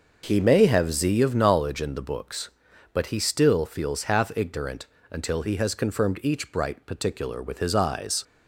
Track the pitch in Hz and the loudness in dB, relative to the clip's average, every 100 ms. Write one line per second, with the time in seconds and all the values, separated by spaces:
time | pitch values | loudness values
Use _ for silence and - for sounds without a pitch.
0 | _ _ - 104 101 165 208 101 82 76 | _ _ 0 2 6 6 6 4 2 0
1 | 90 107 135 120 107 87 73 69 73 69 | 0 2 2 4 6 6 2 -4 -6 -6
2 | 67 67 - - - _ _ - _ 90 | -8 -10 -8 -12 -12 _ _ -20 _ -4
3 | - 113 - - 151 92 78 - 73 71 | -4 -4 -4 2 4 4 0 -4 -4 -4
4 | - 107 113 - 90 80 69 64 - _ | 0 0 0 -4 -4 -4 -8 -8 -16 _
5 | _ 82 78 82 87 98 107 - 113 - | _ -8 -4 -4 -2 -2 -2 -2 -4 0
6 | 104 95 143 151 - 87 71 73 - - | 0 0 -4 -4 -4 -4 -4 -6 -12 -4
7 | 101 - 67 60 64 - 87 104 85 64 | -4 -4 -8 -6 -8 -4 0 2 0 -2
8 | 104 - - _ | -6 -6 -8 _